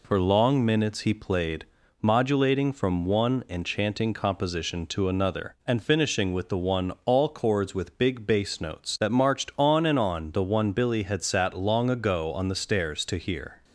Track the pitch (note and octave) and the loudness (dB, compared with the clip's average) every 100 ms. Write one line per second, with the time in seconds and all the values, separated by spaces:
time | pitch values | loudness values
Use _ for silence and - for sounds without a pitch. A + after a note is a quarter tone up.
0 | - G2+ F#2 G2+ A#2+ C#3 A#2 A2 G#2+ - | 0 2 4 4 4 4 2 2 0 -2
1 | A2+ G#2 - F#2 E2 D#2 - _ _ _ | -2 -2 -2 -2 0 -4 -10 _ _ _
2 | G#2+ A2+ C3 C#3+ C3+ C3+ C#3 C3+ G2 F2+ | 2 2 2 2 2 2 0 0 0 0
3 | F2 G#2 A#2 C3 - F2 F2 - G#2 G2+ | 0 0 2 0 -4 -6 -4 -2 -2 0
4 | A2+ G#2 G2+ F2+ F#2 E2+ E2 F2 E2 - | -4 0 -2 -2 -4 -4 -4 -6 -6 -2
5 | F#2+ F#2+ F#2+ E2 - _ - A#2+ - D#3 | 0 2 0 -2 -12 _ -4 -2 0 0
6 | D3 - F#2+ F2+ F2 F#2+ F2+ F#2+ F#2 - | 2 0 0 -2 -2 -2 0 0 -2 -4
7 | - B2+ D3+ - A2+ G#2 G2 F#2+ E2+ _ | 0 2 2 0 0 0 0 -4 -6 _
8 | B2+ B2+ G#2+ G#2+ G2 - E2 - - - | 0 0 0 0 0 -6 -8 -8 -10 -2
9 | G#2+ B2 C3+ C3 - - C#3+ D#3 D#3+ C#3+ | 0 4 2 0 -4 0 2 4 2 2
10 | G2+ E2+ D#2+ G2 F#2 G#2+ G#2+ G2 B2 A2+ | 0 -2 -4 -2 0 0 0 0 0 0
11 | G2 G2 - G2 F#2 F#2+ G2 A2+ B2 B2 | -2 -4 0 0 0 -2 0 2 2 0
12 | A2 F2+ D#2+ E2 F#2+ F#2+ - G#2 E2 D2+ | 0 0 -2 -2 -2 -4 -2 -2 -2 -4
13 | - F2+ - D#2+ - - _ | -4 -4 -4 -6 -8 -18 _